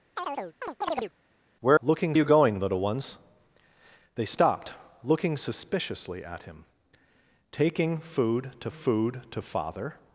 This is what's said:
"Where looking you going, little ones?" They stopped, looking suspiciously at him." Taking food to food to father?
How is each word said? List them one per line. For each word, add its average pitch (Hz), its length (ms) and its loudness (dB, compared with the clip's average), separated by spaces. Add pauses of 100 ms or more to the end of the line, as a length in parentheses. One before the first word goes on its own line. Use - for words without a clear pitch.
(1600)
"Where 135 220 6
looking 156 360 2
you 151 80 6
going, 143 320 6
little 92 220 0
ones?" 107 400 -4 (960)
They 113 100 -2
stopped, - 480 0 (300)
looking 156 340 0
suspiciously - 880 -6
at 85 200 -12
him." 78 220 -18 (840)
Taking 165 480 0
food 127 600 -2
to 113 120 -8
food 117 640 -2
to - 120 -6
father? 90 540 -6 (180)